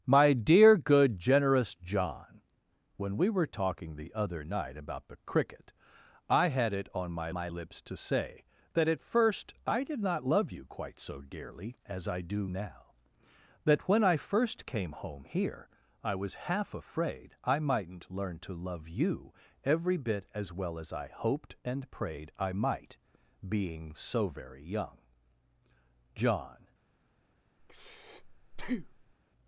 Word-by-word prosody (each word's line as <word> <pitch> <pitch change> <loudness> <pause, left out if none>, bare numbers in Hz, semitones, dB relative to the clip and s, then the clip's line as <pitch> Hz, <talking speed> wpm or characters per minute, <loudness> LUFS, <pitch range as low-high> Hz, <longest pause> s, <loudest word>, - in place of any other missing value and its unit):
My 140 +2 +9
dear, 190 - +10
good, 140 - +6
generous 130 -1 +4
John; 90 -4 -4 0.6
when 100 0 -3
we 190 - +4
were 190 -6 +2
talking 90 - -4
the 75 +2 -10
other 90 -8 -2
night 75 -5 -4
about 75 -1 -9
the - - -15
Cricket, - - -1 0.5
I - - +6
had 125 -8 +1
it 100 0 -4
on 90 -1 -4
my 85 -1 -4
my 90 0 -4
lips 85 -1 -8
to - - -9
say, - - -2 0.3
that 160 -1 +4
at 160 - +2
first 225 -3 +2
I 245 +4 +1
did 285 -3 -5
not 180 -10 -1
love 200 +10 +3
you 65 - -11
quite - - -10
so 70 - -10
dearly 95 - -10
as 95 -3 -6
I 90 0 -2
do 100 +3 -3
now; 95 +2 -8 0.7
that 150 -2 +4
when 210 +4 +5
I 180 -4 +6
first 220 - 0
came 95 - -4
home 70 -1 -10
here, - - -3 0.3
I 100 - -1
was 100 - -6
half 205 +3 -1
afraid 165 0 -5
I 130 +3 +3
mightn't 90 - -2
learn 95 -3 -5
to 95 - -9
love 85 -2 -8
you 150 - -2 0.3
every 165 +6 +2
bit 110 -7 -2
as 105 -4 -5
well 85 -2 -5
as 80 - -10
I - - -6
hoped - - -3
and 130 +2 -5
prayed 75 -1 -7
I 95 -1 -1
might 100 +4 -2 0.5
being 80 -7 -4
so - - -1
very 65 +3 -14
young, 105 +4 -5 1.2
John. - - -1
100 Hz, 145 wpm, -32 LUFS, -, 1.2 s, dear